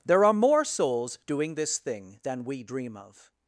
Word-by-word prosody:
There 185 Hz, +4 st, +7 dB
are 210 Hz, -, +8 dB
more 280 Hz, +8 st, +5 dB
souls 125 Hz, -, -1 dB
doing 150 Hz, +2 st, -2 dB
this 155 Hz, 0 st, 0 dB
thing 100 Hz, 0 st, -10 dB
than 130 Hz, -2 st, -6 dB
we 135 Hz, 0 st, -8 dB
dream 125 Hz, -2 st, -8 dB
of. 100 Hz, -1 st, -21 dB
135 Hz, 190 wpm, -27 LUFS, 120-180 Hz, -, are